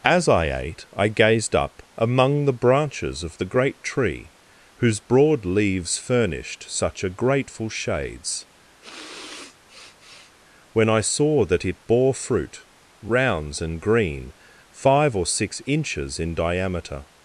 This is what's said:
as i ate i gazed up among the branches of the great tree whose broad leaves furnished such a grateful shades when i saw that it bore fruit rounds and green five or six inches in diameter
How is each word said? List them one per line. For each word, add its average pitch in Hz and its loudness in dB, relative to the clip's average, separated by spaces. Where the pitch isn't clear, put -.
as 165 4
i 95 4
ate - -12
i 104 2
gazed 110 4
up - -2
among 131 2
the 139 2
branches 120 0
of 80 -10
the 92 -4
great 127 -2
tree 76 -4
whose 110 2
broad 135 4
leaves 92 0
furnished 98 -2
such - -4
a 98 -4
grateful 117 -2
shades 69 -6
when 110 4
i 110 4
saw 147 2
that 85 0
it 92 -6
bore 127 4
fruit - -4
rounds 104 0
and 82 -4
green 82 0
five 139 2
or 87 0
six - -4
inches 131 -4
in 82 -4
diameter 85 -4